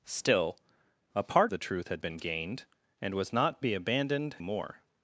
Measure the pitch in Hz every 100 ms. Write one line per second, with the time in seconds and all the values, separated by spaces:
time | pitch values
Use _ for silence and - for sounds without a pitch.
0 | - - - 104 82 - _ _ _ _
1 | _ 101 - 175 220 92 - 92 85 85
2 | 87 82 85 80 82 123 - _ _ _
3 | 101 98 95 117 156 - 131 98 90 127
4 | 139 143 151 - 87 104 - - _ _